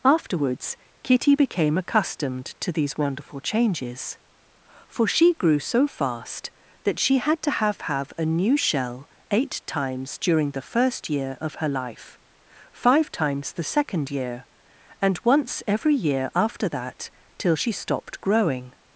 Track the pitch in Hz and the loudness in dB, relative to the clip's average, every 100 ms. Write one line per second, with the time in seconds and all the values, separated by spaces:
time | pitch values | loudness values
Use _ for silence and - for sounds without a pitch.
0 | 262 320 - 165 139 127 - - _ _ | 6 4 0 -2 0 -2 -8 -14 _ _
1 | - 254 - 285 277 - 151 160 - 220 | 2 4 6 4 4 2 2 2 2 0
2 | 180 - 135 127 127 - - 160 143 - | 0 -4 -4 -4 -8 -8 -4 -2 -2 0
3 | 147 135 - 139 - 214 240 175 123 123 | -2 -2 -10 -10 -4 0 0 0 -6 -8
4 | - - _ _ _ _ _ - - - | -12 -14 _ _ _ _ _ -20 -12 0
5 | 220 - 349 330 170 147 - 240 285 - | 0 6 4 6 2 2 2 0 0 0
6 | 135 117 110 - - _ _ _ - - | -2 -2 -10 -14 -14 _ _ _ -4 -2
7 | - 269 285 - - - 214 202 - 139 | 0 2 2 0 -2 0 -2 -2 -4 -4
8 | 139 - 160 165 202 285 - 143 123 127 | -4 -2 0 2 2 2 0 -2 -4 -8
9 | 143 _ _ 202 262 - - 156 135 127 | -14 _ _ 0 0 -6 -6 -4 -2 -4
10 | 131 - - 160 147 139 - 233 262 - | -8 -4 2 2 2 -4 -4 0 0 -2
11 | - 143 135 135 - - 156 139 127 117 | -4 -2 -2 -4 -8 -4 -2 -2 -4 -10
12 | - - _ _ _ - - - 240 285 | -20 -20 _ _ _ -20 -20 0 4 4
13 | 302 - 147 143 - - 165 294 294 175 | 2 -2 -2 -2 -6 -6 -2 -2 0 -2
14 | 139 139 127 123 - _ _ _ - - | -2 -4 -4 -8 -12 _ _ _ -20 -2
15 | 196 185 240 294 - - - 208 311 285 | 0 2 4 4 2 -6 -2 0 2 2
16 | 165 135 131 175 220 - 196 135 127 - | 2 0 0 0 -2 -2 -4 -2 -6 -10
17 | - _ _ - 180 160 - - - 135 | -16 _ _ -4 0 0 -2 -4 -4 -4
18 | - - 196 220 190 127 127 - _ | -4 -6 0 2 2 -2 -8 -18 _